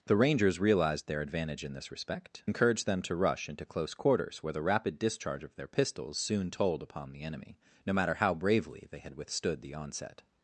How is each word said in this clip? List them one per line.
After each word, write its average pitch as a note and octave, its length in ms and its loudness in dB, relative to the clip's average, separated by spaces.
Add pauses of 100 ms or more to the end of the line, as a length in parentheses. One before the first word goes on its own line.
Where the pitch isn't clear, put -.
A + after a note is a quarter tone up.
The A2 80 6
Rangers G#2 440 4
realized F2 480 4
their D2+ 140 -2
advantage D2+ 420 -4
in C#2+ 100 -8
this C2+ 180 -10
respect. - 540 -10
Encouraged A#2 400 2
them F#2 160 0
to F2 140 -4
rush E2+ 340 0
into D#2 160 -10
close - 280 -4
quarters, - 440 2
where D#2 160 -4
the D#2 80 -4
rapid F#2 360 0
discharge D2+ 460 -2
of - 120 -16
their C#2 120 -10
pistols D2 500 -2
soon G2 320 -2
told E2 320 0
upon C#2 300 -12
the C#2+ 120 -12
enemy, D#2 340 -10 (280)
no G2 80 0
matter F2+ 220 2
how G2 180 4
bravely G2 580 0
they D2+ 80 -12
had - 160 -14
withstood D2 460 -4
the C#2 140 -12
onset. - 480 -10 (200)